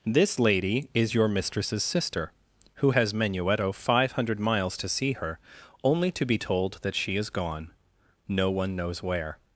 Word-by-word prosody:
This 195 - +3
lady 110 +4 +3
is 115 -1 +2
your 110 -2 +5
mistress's 95 -6 -1
sister, - - -1 0.5
who 140 - +4
has 120 -6 +3
menuetto 100 -1 0
five 125 +1 +3
hundred 115 -4 -1
miles 100 -4 0
to 100 - -5
see 135 +8 0
her, 80 -10 -6 0.4
only 170 +7 +3
to 155 - -2
be 120 -4 +2
told 95 0 -2
that 100 - -3
she 100 - 0
is 105 +2 -2
gone, 80 -3 -5 0.6
no 95 -1 +1
one 95 0 -2
knows 85 0 -5
where. 85 -4 -4
105 Hz, 170 wpm, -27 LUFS, 95-115 Hz, 0.6 s, your